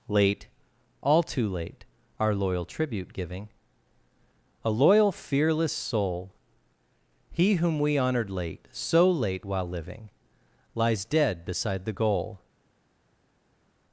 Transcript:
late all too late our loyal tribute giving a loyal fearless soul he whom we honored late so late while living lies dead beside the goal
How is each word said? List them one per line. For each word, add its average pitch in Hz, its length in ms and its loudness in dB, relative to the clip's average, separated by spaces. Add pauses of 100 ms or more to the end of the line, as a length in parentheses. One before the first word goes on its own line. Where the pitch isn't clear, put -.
late 101 400 2 (560)
all 156 200 4
too 113 260 -2
late 90 360 -6 (340)
our 107 160 2
loyal 92 300 0
tribute 120 480 -6
giving 92 360 -8 (1160)
a 113 60 2
loyal 180 420 4
fearless 156 600 0
soul 92 600 -4 (960)
he 196 240 2
whom 165 240 0
we 147 180 2
honored 127 340 0
late 90 420 -4
so 175 380 2
late 104 360 -2
while 95 240 -2
living 87 420 -8 (680)
lies 113 280 0
dead 117 400 0
beside 95 420 -4
the 110 60 -2
goal 98 520 -2 (1500)